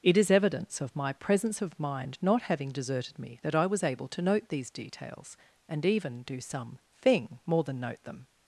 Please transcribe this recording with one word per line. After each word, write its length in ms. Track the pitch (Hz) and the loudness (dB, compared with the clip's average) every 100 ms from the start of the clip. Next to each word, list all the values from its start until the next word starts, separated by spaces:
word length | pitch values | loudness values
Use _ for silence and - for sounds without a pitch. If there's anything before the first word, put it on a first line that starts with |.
It 140 | 185 180 | 6 6
is 140 | 190 | 6
evidence 500 | 196 196 139 - - | 6 6 0 -6 -8
of 140 | 135 | -6
my 180 | 147 139 | -2 -2
presence 480 | 135 - 202 226 208 | -2 2 2 2 -4
of 180 | 190 - | -6 -4
mind 380 | 147 135 131 - | -4 -4 -6 0
not 200 | 185 233 | 4 4
having 260 | - 160 135 | 2 -2 -2
deserted 500 | 135 123 127 - - | -4 -2 -4 -4 -10
me 200 | 120 117 | -12 -6
that 140 | - 156 | 0 2
I 100 | 185 | 2
was 160 | 202 | 0
able 240 | 160 127 135 | -2 -2 -8
to 140 | - | -2
note 260 | 175 208 - | 0 0 0
these 220 | 147 123 | -6 -6
details, 680 | - - - - - - - _ _ - | -10 -12 -12 -12 -12 -16 -20 _ _ -8
and 160 | 151 | -2
even 380 | 170 214 156 120 | 0 0 -2 -10
do 180 | 123 131 | -10 -10
some 380 | - 139 117 - _ _ | -8 -8 -8 -16 _ _
thing 400 | 262 233 - 123 | 2 2 0 -10
more 200 | - 165 | 0 0
than 160 | 143 131 | 0 -4
note 240 | 120 - | -6 -8
them. 240 | - 127 127 _ | -14 -16 -18 _